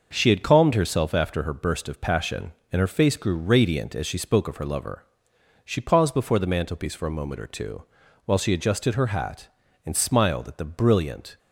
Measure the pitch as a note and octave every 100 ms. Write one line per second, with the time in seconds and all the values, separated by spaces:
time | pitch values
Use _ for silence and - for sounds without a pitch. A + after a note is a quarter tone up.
0 | _ - B2+ G2 - D3+ D#3+ A2+ E2+ E2+
1 | D#2 E2+ D#2 D#2+ D2+ C#2+ F2 E2 - C#2
2 | - E2 - - F#2 _ _ F2+ F#2 -
3 | D3+ - A2 E2+ E2+ B2 G2+ D2 G#1 A#1
4 | D#2 F2 - A2 E2 - C#2+ C#2+ G#1+ G1+
5 | _ _ _ _ _ _ - - - E3
6 | D#3 C#3 - A2 F#2 F2+ E2+ F2 D2+ -
7 | D#2+ D#2 C#2+ C2 G#1+ - G#1+ G1+ - _
8 | _ _ - G2 - F2 A2 G2 B2+ A2+
9 | B2 F#2+ G#1+ - - _ _ _ - -
10 | - B2 G2+ C2 B1 - D#2 E2 A#2 G#2
11 | D2 G#1 - - _